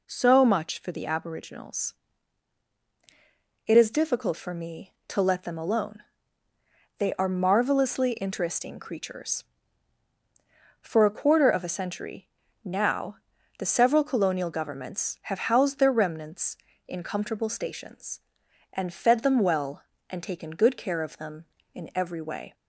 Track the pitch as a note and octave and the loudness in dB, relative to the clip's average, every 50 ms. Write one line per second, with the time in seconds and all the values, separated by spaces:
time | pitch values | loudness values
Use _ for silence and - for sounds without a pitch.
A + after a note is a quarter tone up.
0 | _ - - - - B3 B3+ C4+ C4 A#3+ G3+ E3 D#3+ - - - - - D#3+ D#3+ | _ -14 -6 2 4 6 8 8 8 6 4 2 0 -4 -10 -8 -8 -8 -6 -6
1 | - - D#3 E3 - E3+ D#3+ D#3+ - - - - A1 - - - - - _ _ | -4 -4 -4 -4 -4 -8 -10 -10 -12 -12 -14 -14 -14 -10 -8 -8 -8 -8 _ _
2 | _ _ _ _ _ _ _ _ _ _ _ _ _ _ _ _ _ _ _ _ | _ _ _ _ _ _ _ _ _ _ _ _ _ _ _ _ _ _ _ _
3 | _ - _ _ _ _ _ _ _ _ _ _ _ - A3 A#3 A3+ A3 - D4+ | _ -20 _ _ _ _ _ _ _ _ _ _ _ 6 8 8 8 6 2 -2
4 | D#4+ D#4 D4 C#4 - G3 D#3+ - - F3+ F3 E3+ E3 E3+ E3 D#3+ F#3+ _ _ _ | 0 0 -2 -2 -2 -6 -6 -6 -8 -8 -8 -8 -8 -10 -10 -14 -16 _ _ _
5 | _ - - G#3 F#3+ F#3 F#3 F3+ _ E3+ E3 E3 E3 E3+ G#3+ A#3 E3+ - - - | _ -4 -2 0 2 2 0 -2 _ -8 -8 -6 -4 -2 -2 -2 -4 -6 -10 -18
6 | _ _ _ _ _ _ _ _ _ _ _ _ _ _ _ _ _ _ _ _ | _ _ _ _ _ _ _ _ _ _ _ _ _ _ _ _ _ _ _ _
7 | G3+ G3 - - F#3+ F#3 F#3 F3+ F3+ F#3 G3 A3 A#3+ C4 C#4+ C4+ C4+ B3+ - - | -2 -2 0 0 -2 -2 0 0 4 4 4 4 4 4 2 2 2 0 0 0
8 | B3+ B3 A#3+ - G3 G3 F#3+ - F3+ E3 - - - - - E3 - - E3+ D3+ | 0 0 0 -2 -6 -6 -4 -4 -4 -4 -4 -8 -8 -10 -12 -12 -12 -12 -10 -10
9 | - - - - - - - - - _ _ _ _ _ _ _ _ _ _ _ | -10 -12 -12 -12 -8 -8 -8 -8 -8 _ _ _ _ _ _ _ _ _ _ _
10 | _ _ _ _ _ _ _ _ _ _ _ _ _ _ _ _ _ - - A3+ | _ _ _ _ _ _ _ _ _ _ _ _ _ _ _ _ _ 0 4 4
11 | G#3+ G#3 G#3 - - C#4+ D#4 D#4+ D4 A#3+ - F3+ F3+ - - - F#3 F3+ - - | 4 4 2 2 2 4 4 6 6 4 4 2 -4 -6 -6 -6 -6 -6 -6 -8
12 | - - - F#3+ _ _ _ _ _ _ _ _ _ F3+ F3 G3 G#3+ - - F#2 | -10 -10 -12 -14 _ _ _ _ _ _ _ _ _ -6 -2 0 0 0 0 -2
13 | - - G#3 _ _ _ _ _ _ _ _ - - - - - A#3+ B3+ C#4 D#4 | -6 -10 -12 _ _ _ _ _ _ _ _ -8 -6 -2 4 4 4 6 6 2
14 | C#4+ D4 - A3 G3+ F#3+ F#3 F#3 F3+ E3+ D3+ D#3+ D#3 D#3 C3+ C3+ C3 B2 - - | 2 2 0 2 2 2 2 0 -2 -2 -4 -4 -6 -4 -8 -10 -10 -10 -8 -6
15 | - - - _ _ - G3+ - - - A3+ B3+ C#4 C#4 C#4 - C#4 C4+ B3+ A3+ | -6 -8 -8 _ _ -8 -6 -6 -2 2 4 4 4 2 2 2 2 4 4 4
16 | G3+ F3 D#3+ D#3+ D#3 D#3 E3 - - - - _ _ _ _ _ _ - - F3+ | 2 2 0 -6 -10 -12 -10 -8 -8 -8 -8 _ _ _ _ _ _ -8 -8 -8
17 | F3 - - G#3 G#3 - A3+ G3+ A3+ A3 A3 - - - - - - - - _ | -6 -2 -2 -2 -2 -2 -4 -4 -4 -6 -4 -6 -6 -6 -6 -10 -14 -16 -18 _
18 | - - - - _ _ _ _ _ _ _ _ _ _ - - F#3 F3 - - | -14 -14 -14 -16 _ _ _ _ _ _ _ _ _ _ -6 -4 -4 -4 -6 2
19 | - A3+ A#3+ A3+ A#3 C#4 C4+ B3 G3+ F3+ E3 D3+ C#3+ C#3 D3+ - _ _ _ _ | 4 4 4 4 4 2 4 4 4 4 2 2 0 -4 -8 -10 _ _ _ _
20 | _ _ - F3+ - - F3+ - - D#3 D#3+ E3+ G#3 C4 C4+ - - G3 F3 E3 | _ _ -8 -8 -6 -6 -8 -8 -8 -12 0 4 4 4 4 2 -6 -6 -4 -4
21 | D#3+ D3+ - _ D#3+ D#3 D3+ D#3 E3 _ _ _ _ _ _ - E3+ - _ F#3 | -4 -6 -8 _ -10 -10 -10 -12 -16 _ _ _ _ _ _ -14 -14 -6 _ -4
22 | F#3 E3+ F3 E3 D#3 D#3 C3+ - A#2+ - _ _ _ | -4 -2 -4 -8 -6 -6 -8 -8 -10 -14 _ _ _